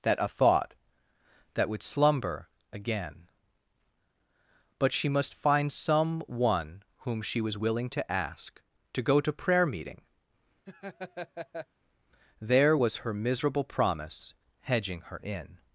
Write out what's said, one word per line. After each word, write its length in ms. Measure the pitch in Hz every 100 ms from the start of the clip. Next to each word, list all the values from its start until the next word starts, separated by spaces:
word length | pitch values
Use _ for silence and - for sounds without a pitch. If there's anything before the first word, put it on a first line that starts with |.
That 140 | 113 104
a 60 | 101
thought 460 | - 127 87 - _ _ _ _ _ _ _ _
that 160 | - 90
would 140 | 107
slumber 680 | - - 147 147 90 78 - _ _
again. 540 | 107 107 107 82 82 85 _ _ _ _ _ _ _ _ _ _ _ _ _ _ _
But 140 | 135
she 160 | - 147
must 260 | 139 139
find 360 | - 147 143 143
some 500 | - - 156 160 160 -
one 560 | 120 120 92 78 92 _ _
whom 220 | 127 113
she 200 | 107 117
was 160 | 110
willing 340 | 107 107 113 123
to 200 | 147 -
ask 500 | 95 78 85 - - _ _ _
to 80 | -
go 200 | 117 139
to 120 | -
prayer 320 | - - 180
meeting; 360 | 170 104 - - _ _ _ _ _ _ - - 196 - 185 - 165 - 160 170 - _ _ _ _ _ _ _
there 360 | 110 123 147
was 240 | 156 117 -
her 160 | 117
miserable 500 | 104 113 131 147 143
promise 720 | 139 - 107 80 76 - - _ _ _
hedging 400 | - 120 95 85
her 160 | - 87
in. 400 | - 98 - 87 _